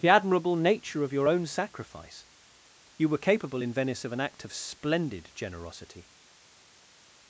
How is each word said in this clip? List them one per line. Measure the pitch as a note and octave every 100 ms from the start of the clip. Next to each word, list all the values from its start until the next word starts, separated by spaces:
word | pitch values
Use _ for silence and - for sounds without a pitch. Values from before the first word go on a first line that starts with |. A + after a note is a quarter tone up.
"The | E3+
admirable | G3+ F#3+ F#3 F3
nature | E3+ E3+ A3 - D#3
of | C#3
your | C#3 C#3
own | F3+ D#3+
sacrifice. | - G#3 - - - E2 - - - - - - - - -
You | D#3
were | D3+
capable | - A3 C#3+ C3
in | B2
Venice | A#2 C3 A#2+
of | B2
an | A#2+
act | C#3 -
of | A2+
splendid | - - - D3 E3 D#3 F#2+ D#2+
generosity." | - G2+ F2 E2+ - E2+ F#2 - _ _ _ - - _ - - - - -